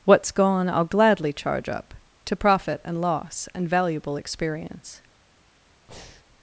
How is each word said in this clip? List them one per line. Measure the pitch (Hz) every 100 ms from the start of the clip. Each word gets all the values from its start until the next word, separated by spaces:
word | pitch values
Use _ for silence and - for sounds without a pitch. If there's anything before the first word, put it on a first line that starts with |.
What's | - 190 -
gone | - 196 185 180
I'll | 165
gladly | 170 196 220 196 151
charge | 143 143 135 -
up | 107 - - _ _
to | - 202
profit | 208 190 - 147
and | - 170
loss | 175 151 165 - -
and | 180 175
valuable | 180 185 151 156
experience. | 143 - - 160 156 - 180 - - _ _ _ _ _ _ _ _ _ - - - _ _